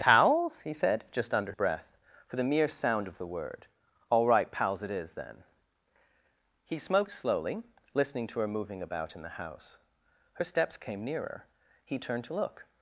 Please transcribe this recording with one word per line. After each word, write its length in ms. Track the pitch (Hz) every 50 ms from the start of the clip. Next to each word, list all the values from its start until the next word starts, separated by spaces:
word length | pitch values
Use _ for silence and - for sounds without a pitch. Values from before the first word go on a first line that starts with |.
"Pals!" 600 | - 127 117 113 139 220 294 330 349 330 - -
he 120 | - 156 151
said 320 | - - 185 208 226 - -
just 200 | - 127 113 -
under 200 | 123 110 101 101
breath, 460 | 98 - 101 92 80 80 - - _ _ _ _ - - - _
for 80 | -
the 80 | 127 123
mere 240 | 131 147 156 156 143
sound 400 | - - - 123 113 107 104 92
of 100 | 85 -
the 80 | 90
word. 400 | 87 87 85 76 64 - - - _ _ _ _ _ _ _ _ _
"All 180 | 117 113 117 120
right 200 | 117 107 90 -
pals 320 | - - 110 98 98 92 104
it 80 | 98
is, 220 | 104 92 82 80 -
then." 280 | - 67 58 55 57 - _ _ _ _ _ _ _ _ _ _ _ _ _ _ _ _ _ _ _ _ _ _ _ _
He 140 | _ 165 151
smoked 320 | - - 185 196 208 202
slowly, 540 | - - - 123 101 85 78 90 143 220 - - _ _ _ -
listening 360 | _ 139 139 139 - 127 117 110
to 100 | - 120
her 80 | 107
moving 340 | 104 107 107 101 92 101 92
about 360 | 90 82 87 82 80 80 -
in 60 | 87
the 60 | 78 82
house. 520 | - - 87 80 67 - - - - _ _ _ _ _ _ _ _ _ _ _ _
Her 100 | - 175
steps 320 | - - 165 165 - -
came 260 | - - - 104 98
nearer. 440 | 107 127 156 147 - - - - - _ _ _ _ _ _ _ _
He 140 | - 139 127
turned 240 | - - 120 120 117
to 80 | - 160
look. 300 | 196 208 - - - - _ _ _